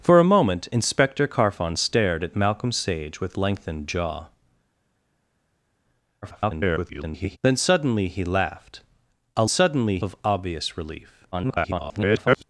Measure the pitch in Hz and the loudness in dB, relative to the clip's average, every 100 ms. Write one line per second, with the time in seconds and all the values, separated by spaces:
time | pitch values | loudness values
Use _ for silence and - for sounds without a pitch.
0 | - 175 175 202 123 87 - 117 - - | 8 6 8 4 4 0 -2 -2 -2 2
1 | 135 - 143 - 104 - 85 82 - 120 | 0 2 -2 2 0 0 -4 -2 -2 0
2 | 98 82 85 101 101 107 123 117 - 82 | 0 0 -4 0 0 0 -4 -4 -4 -4
3 | 76 - 92 - 98 98 - 78 73 87 | -6 -8 -8 -2 -2 -2 -6 -8 -6 -4
4 | 85 76 80 _ _ _ _ _ _ _ | -4 -6 -14 _ _ _ _ _ _ _
5 | _ _ _ _ _ _ _ _ _ _ | _ _ _ _ _ _ _ _ _ _
6 | _ _ 104 - 107 80 92 82 87 - | _ _ -20 -4 -4 0 0 0 -2 -8
7 | 80 78 92 - 131 131 - 180 147 110 | -8 -6 -8 0 0 2 2 2 2 0
8 | 92 98 87 95 87 - - - _ _ | -2 -4 -2 0 -2 -6 -20 -20 _ _
9 | _ _ _ - 110 - 180 147 110 95 | _ _ _ 0 0 2 2 2 0 0
10 | 98 - 107 98 92 80 - - 78 78 | -2 -4 -2 0 -2 -6 -8 -8 -10 -12
11 | - _ _ 90 127 87 85 90 73 95 | -16 _ _ -4 -2 -2 -2 -4 -6 -2
12 | 101 110 123 131 | 0 2 2 0